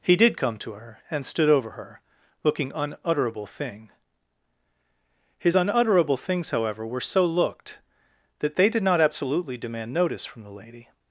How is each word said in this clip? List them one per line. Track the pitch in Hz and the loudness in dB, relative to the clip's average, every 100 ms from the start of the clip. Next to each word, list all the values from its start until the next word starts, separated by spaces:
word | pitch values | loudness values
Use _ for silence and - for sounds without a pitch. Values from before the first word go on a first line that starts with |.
He | - | 4
did | 180 226 - | 6 4 4
come | 127 107 | -4 -4
to | 117 | -12
her, | 104 117 107 _ | -12 -16 -20 _
and | 151 | -6
stood | 131 - 151 | -4 2 4
over | 143 110 | 4 2
her, | 113 98 - _ _ _ _ | -12 -14 -18 _ _ _ _
looking | 156 151 135 | 0 0 -6
unutterable | 165 147 147 170 151 120 107 | -6 -8 -6 -2 0 0 -4
thing. | 104 - 139 104 110 _ _ _ _ _ _ _ _ _ _ _ _ _ _ _ | -12 -10 -10 -10 -20 _ _ _ _ _ _ _ _ _ _ _ _ _ _ _
His | 175 | 2
unutterable | 180 180 233 233 185 147 131 | 4 2 2 4 4 4 0
things, | - 180 160 | 0 -4 0
however, | 123 110 104 113 | -2 -2 -4 -6
were | 127 | -6
so | - 190 | 0 2
looked, | 180 165 139 - - - _ _ _ _ _ _ | 2 2 0 -2 -18 -20 _ _ _ _ _ _
that | 147 - | -4 2
they | 202 | 2
did | 220 | 2
not | 190 175 | 2 4
absolutely | 151 - 135 151 160 123 | 2 2 -2 -2 -2 -8
demand | 117 117 113 | -6 -6 -4
notice | 147 175 107 | -2 -2 -2
from | - 120 | -8 -12
the | 101 | -14
lady. | 101 113 117 117 _ _ | -14 -16 -18 -20 _ _